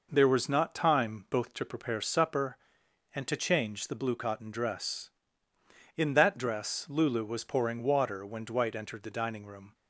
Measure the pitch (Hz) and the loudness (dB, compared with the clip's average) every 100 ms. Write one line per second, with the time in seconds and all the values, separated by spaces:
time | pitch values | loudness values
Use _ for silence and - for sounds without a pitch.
0 | _ 147 135 131 - 139 160 - 170 147 | _ 4 6 4 2 0 0 0 2 4
1 | 113 107 95 - - - - 117 - 110 | 0 -6 -2 -2 -2 -6 -8 -6 -4 -4
2 | - - 165 139 135 - _ _ _ _ | 0 2 2 0 -4 -8 _ _ _ _
3 | _ 143 127 151 - 175 110 104 - 120 | _ -8 -4 -4 2 2 2 -6 -8 -2
4 | 127 117 117 110 110 110 120 92 - - | -2 0 -2 -4 -6 -4 -4 -4 -8 -8
5 | - _ _ _ _ _ _ - - - | -12 _ _ _ _ _ _ -20 -14 -2
6 | 156 139 185 139 123 107 - - - 139 | 2 6 6 4 -4 -2 -6 -8 -4 2
7 | 156 117 107 117 - 135 117 117 120 143 | 2 2 -2 -6 -2 0 0 0 2 2
8 | 127 98 101 113 110 117 123 117 110 107 | 2 -2 -6 -8 -2 0 0 -2 -8 -10
9 | 107 117 117 110 104 101 101 _ | -8 -4 -4 -4 -12 -14 -16 _